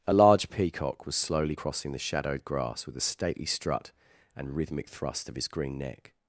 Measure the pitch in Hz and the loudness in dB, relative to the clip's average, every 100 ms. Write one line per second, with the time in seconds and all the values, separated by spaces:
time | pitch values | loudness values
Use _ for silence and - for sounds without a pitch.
0 | - 101 104 104 - - 90 - 69 - | 4 8 10 8 4 -2 -2 0 -6 -4
1 | - - - 80 76 76 76 69 69 67 | -6 -6 0 0 0 -2 -4 -4 -6 -6
2 | - 78 71 69 - 69 60 - - 64 | -2 -2 -2 -4 -4 -2 -2 -6 -10 -6
3 | - - 90 - 78 - 82 64 - _ | -6 -2 -4 -2 -4 -4 -2 -4 -6 _
4 | _ - _ - 69 73 78 71 - - | _ -20 _ -10 -4 -2 -2 -4 -6 -6
5 | 69 - - 62 - 82 69 67 67 - | -6 -6 -8 -8 -6 -4 -4 -4 -6 -10
6 | - _ | -20 _